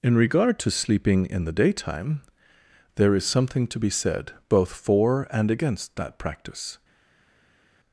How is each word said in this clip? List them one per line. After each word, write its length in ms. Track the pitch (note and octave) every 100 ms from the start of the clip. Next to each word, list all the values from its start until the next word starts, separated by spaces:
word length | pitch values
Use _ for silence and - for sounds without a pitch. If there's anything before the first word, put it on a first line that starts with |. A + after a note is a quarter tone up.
In 120 | B2+
regard 420 | A#2 A#2 D3+ A#3+ A3
to 120 | -
sleeping 560 | - - G#2 - F#2+ F#2
in 180 | F2+
the 60 | E2
daytime, 720 | D#2+ D#3 G3+ - D2+ A2 D3+ _ _ _ _ _ _ _
there 180 | - G2+
is 100 | G2
something 440 | - B2+ B2+ C3 A#2+
to 120 | -
be 120 | G#2+
said 420 | - - - - - _
both 240 | G2+ F2+
for 560 | - - G2+ A2+ C3 -
and 220 | A#2 G#2+
against 460 | A2+ D#3 G2 - -
that 200 | D2 -
practice. 640 | D#2+ D2 - - - - _ _ _ _ _ _ _ _ _ _ _